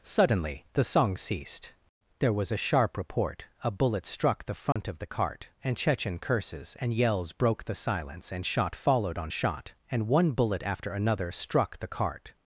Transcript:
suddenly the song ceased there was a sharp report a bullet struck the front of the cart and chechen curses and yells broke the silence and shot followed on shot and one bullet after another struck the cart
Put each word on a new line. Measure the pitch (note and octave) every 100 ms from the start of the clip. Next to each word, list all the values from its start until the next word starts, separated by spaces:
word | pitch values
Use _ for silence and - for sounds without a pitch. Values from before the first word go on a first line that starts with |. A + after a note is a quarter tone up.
suddenly | - - F#3 G2+ D#2 C#2+ _
the | -
song | B2+ E3 A2+ F#2
ceased | - F2 C#2 - - _ _ _ _ _
there | C3
was | G#2 G2
a | -
sharp | - C#3 A2 -
report | F2+ - F2 - - _
a | B2
bullet | G2 C3 G#2 -
struck | - C#3 G#2+
the | -
front | G2+ - A#2 G2
of | F2
the | G#2
cart | - F2+ - - _
and | C3 A#2+
chechen | - C3 G#2+ F2
curses | - A#2+ - D2 C2+ -
and | A#2+
yells | A2+ A#2+ G2+ F2
broke | - A#2+ A2+
the | -
silence | G2+ - F#2+ D2 D#2+ -
and | F2+ F#2
shot | - F2+ -
followed | - C3 G2+ E2
on | D#2+
shot | - A2+ C#2 - _ _
and | A#2+ A2
one | D3 F3
bullet | B2 A#2 F#2+
after | G2 G#2+ G2+
another | G2 G#2+ G2+ F2
struck | - - C#3 A#2 -
the | -
cart | - F#2+ C#2 - _